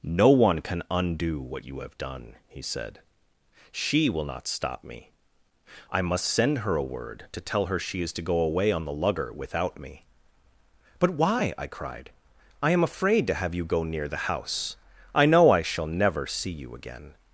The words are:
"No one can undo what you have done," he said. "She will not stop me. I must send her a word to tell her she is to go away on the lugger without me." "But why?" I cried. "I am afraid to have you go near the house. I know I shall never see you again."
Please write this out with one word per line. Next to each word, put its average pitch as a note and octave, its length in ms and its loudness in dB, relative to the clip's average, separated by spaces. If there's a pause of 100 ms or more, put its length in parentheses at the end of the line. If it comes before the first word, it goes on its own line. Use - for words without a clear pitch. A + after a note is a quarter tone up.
"No F2 260 6
one G#2+ 320 6
can F2 280 -4
undo E2+ 500 0
what C2 260 -8
you C2 160 -10
have C2 140 -12
done," C2 420 -10 (100)
he C2 160 -14
said. - 380 -8 (720)
"She D3+ 380 2
will D#2 160 0
not C2 220 -8
stop - 360 -6
me. A#1 280 -16 (800)
I F#2 120 0
must F2 240 0
send C3 320 2
her G2+ 160 -2
a C#2+ 80 0
word B1 480 -10
to G2 100 -10
tell G2+ 240 -2
her F#2 140 -2
she F2+ 240 -4
is E2 100 -4
to F2 160 -6
go E2+ 100 2
away E2+ 320 2
on E2 140 -2
the D2 80 -6
lugger D2+ 400 -2
without D#2 460 -6
me." C#2 260 -16 (920)
"But F3+ 120 4
why?" E3+ 460 0
I C#2+ 100 -6
cried. - 440 -10 (500)
"I D#3 120 2
am F3 100 4
afraid F#3+ 440 2
to F2+ 80 0
have F2 200 -2
you F2 100 -2
go E2 180 2
near D#2+ 240 -2
the D2 220 -6
house. - 500 -6 (380)
I D3 120 6
know D#3+ 240 8
I F2 120 6
shall D#2+ 240 -2
never E2 400 0
see - 240 -6
you C2 240 -10
again." B1 400 -16 (200)